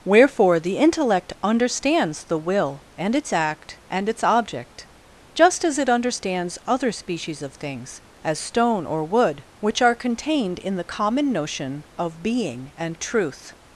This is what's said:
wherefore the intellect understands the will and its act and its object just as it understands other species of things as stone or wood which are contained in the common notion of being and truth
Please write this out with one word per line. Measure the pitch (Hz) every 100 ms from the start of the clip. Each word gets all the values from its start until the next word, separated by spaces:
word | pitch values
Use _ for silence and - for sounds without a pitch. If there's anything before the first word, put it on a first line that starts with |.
wherefore | 185 208 269 - 185 170
the | 170 180
intellect | 311 320 262 185 - -
understands | 196 226 247 - 269 294 180 147
the | - 160
will | 160 196 147 139 - -
and | 185
its | 269 -
act | - 156 151 - - -
and | 180 202
its | 226
object | - 226 220 127 120 - - - - - -
just | - 339 -
as | 339 277
it | 262
understands | 240 240 233 196 180 175 -
other | - 254 254
species | - - 165 - 147
of | 143
things | - 147 131 127 - - -
as | 156 156
stone | - 233 240 214 151
or | 156
wood | 156 220 214 143 - -
which | 214 -
are | 240
contained | 240 247 233 285 311 196 180
in | 190
the | 190 175
common | - 214 254 285
notion | 190 147 - 135 143 - -
of | 170 165
being | 208 247 180 120 135
and | - 165 165
truth | - 233 165 - - - -